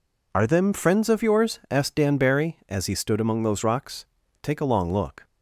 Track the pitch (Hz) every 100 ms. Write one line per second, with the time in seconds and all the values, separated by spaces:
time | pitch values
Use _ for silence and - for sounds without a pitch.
0 | _ _ _ 190 190 170 196 196 175 202
1 | 220 220 226 214 226 - _ 135 139 -
2 | 143 143 131 139 160 - _ 98 90 95
3 | - 107 110 113 110 101 113 120 - -
4 | - _ _ _ - 151 143 110 85 98
5 | 76 - _ _